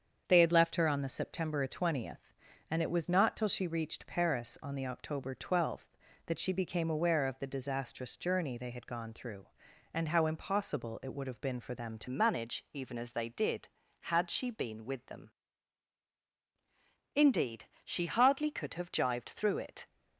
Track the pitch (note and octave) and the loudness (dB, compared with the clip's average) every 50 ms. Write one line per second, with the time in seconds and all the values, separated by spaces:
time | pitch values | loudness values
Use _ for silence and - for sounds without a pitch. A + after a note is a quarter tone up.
0 | _ _ _ _ _ - F#3 F3 E3+ D#3+ E3+ E3 E3 - - - E3 D#3 C#3+ C#3+ | _ _ _ _ _ 4 6 6 8 8 8 6 6 6 2 2 2 2 2 0
1 | C#3 C3+ - - D3 - - - E3 D#3 D3+ D3 C3+ C3 - - F#3 E3+ D#3 C3 | 0 -2 -2 -2 -4 -4 -2 -4 -2 -2 0 -2 -2 -2 -2 0 0 0 2 0
2 | G#2 E2+ - - _ - _ _ - - - - _ _ D#3+ E3 E3 - E3+ F3 | -4 -6 -10 -12 _ -20 _ _ -20 -20 -20 -20 _ _ 0 0 0 2 0 0
3 | D#3+ - F3 F#3 G#3+ - - - A3 G3+ - - F#3 E3 D#3+ E3 D#3+ - - - | 2 4 4 4 4 4 2 0 0 0 0 0 -2 0 0 -2 -2 -2 -6 -10
4 | - - - F3 F3 E3+ C#3+ A#2+ - - - - - C#3+ C#3 C#3 C3 B2+ B2+ - | -10 -6 -2 0 2 2 0 0 -2 -6 -8 -8 -6 -4 -4 -2 -2 -4 -6 -8
5 | - - D3+ C#3 C3 C3+ C3 _ - - F3+ F3 D#3+ B2+ E2+ - - _ _ _ | -6 -4 -4 -4 -4 -6 -8 _ -2 0 2 2 2 2 -2 -6 -10 _ _ _
6 | - - - _ _ - E3 - - - F3+ F3+ F3+ - - F3 E3 E3 D#3 D3+ | -20 -20 -20 _ _ -4 -2 0 0 0 0 0 -2 0 0 0 0 0 0 2
7 | E3+ E3+ E3 D#3 C#3 C3+ C3+ _ C3+ C3+ C#3 C3+ B2 C#3+ C3+ C3+ C3 - - - | 2 2 4 4 2 0 0 _ -6 -4 -4 -4 -2 -2 -2 -2 -2 -4 -6 -6
8 | B2+ A#2+ - - - F3 F#3 F#3 E3+ C#3 B2 A2+ B2 B2 A#2+ B2 - - B2 A#2+ | -6 -6 -6 -2 0 0 0 0 0 -2 -4 -4 -6 -6 -6 -8 -8 -6 -6 -6
9 | A2+ A2+ A2+ - - A#2+ G#2 G2 F#2+ - _ _ - - - - _ _ - E3 | -6 -8 -10 -8 -8 -8 -8 -8 -12 -18 _ _ -20 -20 -20 -20 _ _ -2 -2
10 | E3 D#3 E3 E3+ D#3+ D#3 D#3+ - - - G3 G#3 F#3+ - - B2+ - A#2 A2+ - | -2 2 2 2 2 2 0 -4 -4 -2 -2 0 0 0 -2 -2 -4 -6 -6 -6
11 | - C3 - C3+ C3+ C3 A#2+ _ - C3+ B2+ B2 - - B2 A#2 A#2+ A2+ A2+ A2 | -6 -6 -6 -4 -6 -6 -6 _ -4 -4 -4 -4 -6 -6 -6 -6 -6 -8 -6 -6
12 | - B2+ B2+ C#3+ G#3 G#3+ F3+ A#2+ A#2 A#2 - - _ _ - C#3+ C3 - B2 A#2 | -6 -6 0 2 2 2 2 -2 -4 -4 -6 -8 _ _ -10 -10 -8 -6 -6 -6
13 | A#2+ A#2+ - A#2+ A#2 A#2 - - G#3+ F3+ B2 G#2 - - _ _ _ _ _ _ | -6 -4 -4 -4 -4 -4 -2 0 0 0 0 -4 -8 -16 _ _ _ _ _ _
14 | - - E3+ E3+ F3 - - - B3+ B3 A3 - C3+ A2+ G#2+ A2 A2 A#2+ C3+ B2 | -6 0 2 2 2 0 -4 -4 -4 -4 -4 -4 -4 -4 -4 -8 -6 -6 -6 -6
15 | _ - A2+ G#2+ G#2+ A2 _ _ _ _ _ _ _ _ _ _ _ _ _ _ | _ -14 -14 -14 -14 -18 _ _ _ _ _ _ _ _ _ _ _ _ _ _
16 | _ _ _ _ _ _ _ _ _ _ _ _ _ _ _ _ _ _ _ _ | _ _ _ _ _ _ _ _ _ _ _ _ _ _ _ _ _ _ _ _
17 | _ _ _ C#4 D4+ C#4+ A3 F#3 C#3+ A#2+ A2+ A2 - _ _ - _ - - - | _ _ _ 6 6 6 6 6 0 0 -2 -10 -14 _ _ -20 _ -6 -2 -2
18 | F3 D3+ - A3+ B3 C4+ C#4 - D4+ D4+ - - D3 C#3 - E3+ F3+ - - - | -2 0 4 6 6 6 6 4 -2 -4 -2 -4 -8 -6 -6 -6 -8 -4 0 0
19 | C#3 B2+ B2 B2 - - - - - G#3 F3 B2+ G#2 - _ - - _ _ _ | 2 2 0 -2 -4 -10 -6 0 0 2 2 2 -2 -4 _ -12 -12 _ _ _
20 | _ _ _ | _ _ _